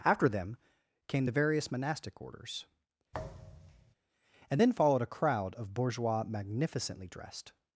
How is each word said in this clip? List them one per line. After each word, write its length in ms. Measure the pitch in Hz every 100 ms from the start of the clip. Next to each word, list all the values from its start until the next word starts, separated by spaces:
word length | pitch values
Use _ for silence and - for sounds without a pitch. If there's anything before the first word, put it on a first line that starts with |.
After 240 | 151 202 143
them 300 | 101 92 117 _ _ _ _ -
came 180 | 139
the 80 | 127
various 400 | 123 151 151 -
monastic 480 | 123 139 156 101 -
orders; 460 | 64 - - - - _ _ _ _ - - - - - - - _ _ _ _ _ _ -
and 100 | 139
then 140 | 240
followed 300 | 233 151 131
a 120 | 120
crowd 400 | - 156 117 95
of 220 | - 104
bourgeois 500 | 101 127 117 117 110 107
magnificently 800 | 107 98 110 156 135 - - 90
dressed. 460 | - 101 - - _ _